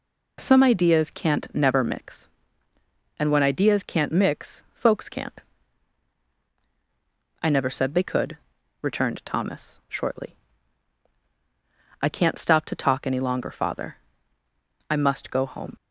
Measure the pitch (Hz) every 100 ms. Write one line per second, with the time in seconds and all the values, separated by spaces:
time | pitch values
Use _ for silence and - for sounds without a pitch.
0 | _ _ _ - - 262 262 202 175 160
1 | 156 - 160 147 - - 143 131 120 -
2 | - - - _ _ _ _ _ _ _
3 | _ - 151 147 143 139 208 202 - 160
4 | 147 180 190 - - - _ _ 233 214
5 | - - 50 - _ _ _ _ _ _
6 | _ _ _ _ _ _ _ _ _ _
7 | _ _ _ _ 165 143 131 - 135 165
8 | 190 131 120 - _ _ _ _ 143 -
9 | 127 - - - - - - - _ -
10 | - - - _ _ _ _ _ _ _
11 | _ _ _ _ _ _ _ _ _ _
12 | 156 - 165 - - 156 - - - 135
13 | 135 127 131 127 - - 90 - - -
14 | _ _ _ _ _ _ _ _ _ 151
15 | 143 139 - 135 135 - - - _